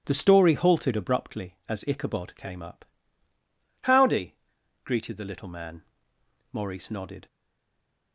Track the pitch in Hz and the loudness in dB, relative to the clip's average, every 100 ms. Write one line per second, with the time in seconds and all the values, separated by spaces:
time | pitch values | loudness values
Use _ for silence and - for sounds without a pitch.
0 | - 135 - 196 180 143 180 170 - 110 | -2 2 6 8 6 4 4 4 2 -2
1 | 95 127 - 110 92 _ - 107 - 135 | -2 -2 -2 -10 -10 _ -8 -6 -4 -4
2 | 110 104 90 - 101 90 85 - - _ | -4 -6 -8 -12 -12 -10 -12 -14 -20 _
3 | _ _ _ _ _ _ _ _ - 262 | _ _ _ _ _ _ _ _ 2 4
4 | 262 120 90 _ _ _ _ _ - 120 | 4 2 -4 _ _ _ _ _ -2 -2
5 | - 104 101 90 92 85 82 82 _ _ | -2 -8 -8 -8 -10 -10 -10 -12 _ _
6 | _ _ _ _ _ 113 101 92 - 104 | _ _ _ _ _ -6 -6 -6 -8 -8
7 | 92 92 - _ _ _ _ _ _ _ | -8 -14 -18 _ _ _ _ _ _ _
8 | _ | _